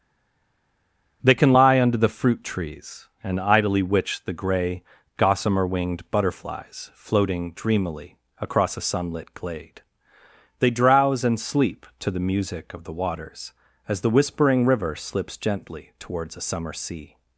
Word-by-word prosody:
They 130 Hz, 0 st, +8 dB
can 135 Hz, +1 st, +5 dB
lie 130 Hz, 0 st, +8 dB
under 120 Hz, -1 st, +3 dB
the 115 Hz, 0 st, +4 dB
fruit 115 Hz, +2 st, -1 dB
trees, 80 Hz, -5 st, -9 dB, 0.2 s
and 95 Hz, 0 st, -3 dB
idly 100 Hz, 0 st, +4 dB
witch 95 Hz, 0 st, -1 dB
the -, -, -5 dB
grey, 90 Hz, -1 st, -3 dB, 0.3 s
gossamer 95 Hz, -1 st, +2 dB
winged 90 Hz, -1 st, -4 dB
butterflies 95 Hz, -6 st, -4 dB
floating 95 Hz, -5 st, -1 dB
dreamily 90 Hz, -6 st, -3 dB, 0.2 s
across -, -, 0 dB
a -, -, -8 dB
sunlit 85 Hz, -2 st, -4 dB
glade; 85 Hz, -3 st, -11 dB, 0.8 s
they 125 Hz, -, +5 dB
drowse 130 Hz, +2 st, +4 dB
and 115 Hz, -2 st, +1 dB
sleep 130 Hz, -, -1 dB
to 100 Hz, -, -4 dB
the 90 Hz, -, -4 dB
music 95 Hz, -2 st, -4 dB
of 85 Hz, -1 st, -14 dB
the -, -, -10 dB
waters, 90 Hz, 0 st, -7 dB, 0.4 s
as 105 Hz, -4 st, -3 dB
the 115 Hz, -, +2 dB
whispering 140 Hz, 0 st, +3 dB
river 110 Hz, -12 st, +1 dB
slips -, -, -6 dB
gently 100 Hz, -3 st, -6 dB
towards 85 Hz, -2 st, -8 dB
a -, -, -14 dB
summer 80 Hz, -2 st, -5 dB
sea. 75 Hz, -2 st, -9 dB
95 Hz, 140 wpm, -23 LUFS, 90-120 Hz, 0.8 s, They